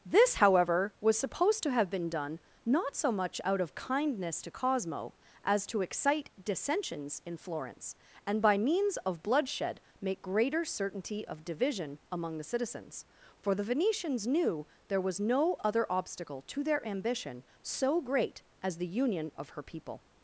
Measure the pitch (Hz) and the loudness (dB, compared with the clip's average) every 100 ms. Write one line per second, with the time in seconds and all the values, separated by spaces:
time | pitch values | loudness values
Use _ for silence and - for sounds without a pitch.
0 | 180 359 480 - 202 185 175 175 202 - | 6 6 6 8 6 8 6 2 0 2
1 | 220 214 254 - 381 427 302 247 190 185 | 2 2 -2 2 2 2 0 0 0 0
2 | 170 160 143 160 _ _ 226 285 508 - | -2 -2 -4 -8 _ _ 2 2 2 -2
3 | 277 208 185 - - 196 170 - - 269 | 0 0 -2 -2 0 0 0 -4 -2 0
4 | 302 220 170 160 170 - 254 262 170 135 | 0 0 -4 -4 -10 -2 0 2 0 -4
5 | 110 - - - - 202 - 214 185 - | -6 -10 -20 -6 0 0 0 -2 -2 0
6 | 277 302 - - 190 180 - 359 - 156 | 2 0 -4 -10 -4 -4 -2 -2 -2 -6
7 | 143 - - 170 - 160 127 - - - | -8 -10 -10 -10 -6 -4 -6 -10 -14 -16
8 | - - - 214 208 202 233 359 403 - | -20 -10 -2 2 4 4 2 2 2 0
9 | - 165 202 262 269 - 139 - _ _ | -4 -4 2 2 2 -4 -4 -4 _ _
10 | 190 190 185 196 226 311 330 - 196 196 | -6 -6 -2 0 2 0 -4 -4 -4 -4
11 | - 214 - 156 156 160 269 214 147 147 | -6 -8 -6 -10 -8 0 0 0 -6 -8
12 | _ 175 165 160 151 240 240 - - - | _ -6 -4 -6 -4 -4 -4 -6 -12 -16
13 | - - - - 202 196 208 254 403 403 | -18 -20 -20 -4 0 0 0 2 2 2
14 | 330 254 202 302 294 160 151 - _ 190 | -2 -2 2 2 2 0 -6 -18 _ 0
15 | 185 185 208 262 330 - 214 220 226 185 | 0 0 2 4 2 2 0 0 0 -2
16 | - - 170 135 - 277 294 302 220 196 | -2 -12 -8 -10 -8 -4 0 0 0 -2
17 | 202 247 - 123 - _ - - 262 330 | -2 -4 -6 -10 -14 _ -10 0 2 2
18 | 247 269 165 - _ _ 190 165 175 196 | 2 0 0 -4 _ _ -6 -4 -4 0
19 | 269 180 156 - 147 - - 160 - 113 | 2 0 -4 -8 -10 -10 -10 -12 -10 -12
20 | _ _ | _ _